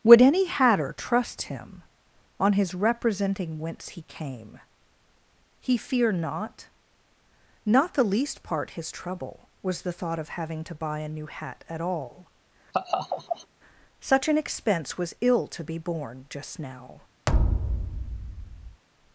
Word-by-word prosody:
Would 235 +1 +13
any 315 +10 +8
hatter 240 - +4
trust 240 0 +1
him, - - -10 0.6
on 200 +1 +5
his 195 -3 +2
representing 195 -5 +1
whence 165 +1 -6
he 175 - -11
came? 130 -10 -10 1.0
He 250 -1 +2
fear 240 0 +2
not. 185 +4 -4 1.0
Not 265 +11 +5
the 265 - +5
least 235 +7 0
part - - -3
his 165 -2 -5
trouble 180 0 -9
was 185 -3 -2
the 180 - -2
thought 170 -1 -4
of 155 -1 -6
having 160 -2 -5
to 170 - -10
buy 150 -1 -4
a 155 - -5
new 155 0 -7
hat - - -10
at 165 0 -6
all; 175 -1 -5 1.7
such 270 +1 +4
an 305 -1 +5
expense 205 - 0
was 175 -2 -3
ill 245 0 +4
to 165 - -7
be 165 +1 -6
borne 150 -7 -6
just 145 +4 -6
now. 130 -4 -11
180 Hz, 130 wpm, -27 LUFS, 160-230 Hz, 1.7 s, Would